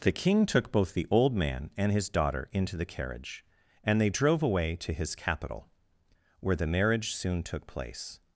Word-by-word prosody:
The - - +4
king 205 +4 +4
took 125 -8 +2
both 100 -5 +1
the 85 - -1
old 120 +4 +5
man 75 -5 -2
and 100 +1 +1
his 100 -1 +1
daughter 70 -8 -1
into 95 -2 -2
the 85 0 -3
carriage, 65 -7 -9 0.4
and 105 +1 +3
they 105 - +4
drove 145 - +3
away 85 - +1
to - - -5
his - - -4
capital, - - -5 0.7
where 95 -1 0
the 85 - -2
marriage 110 +7 +2
soon 90 -2 -2
took 80 - -8
place. - - -9
95 Hz, 185 wpm, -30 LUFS, 85-110 Hz, 0.7 s, old